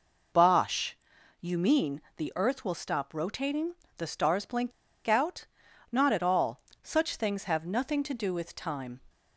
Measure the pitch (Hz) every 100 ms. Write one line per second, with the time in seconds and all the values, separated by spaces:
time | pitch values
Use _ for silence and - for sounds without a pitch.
0 | _ _ _ 165 180 175 110 - - -
1 | _ _ - _ 175 175 185 294 156 147
2 | - - 151 - 208 277 202 170 - 156
3 | - 156 175 - 277 294 330 349 _ -
4 | 165 - 156 190 - 240 247 _ _ _
5 | - 220 320 - - _ _ - - 240
6 | 285 202 180 185 127 - _ - - 311
7 | 320 - 208 202 - 160 165 214 262 294
8 | 277 254 196 175 165 - - 143 127 123
9 | - _ _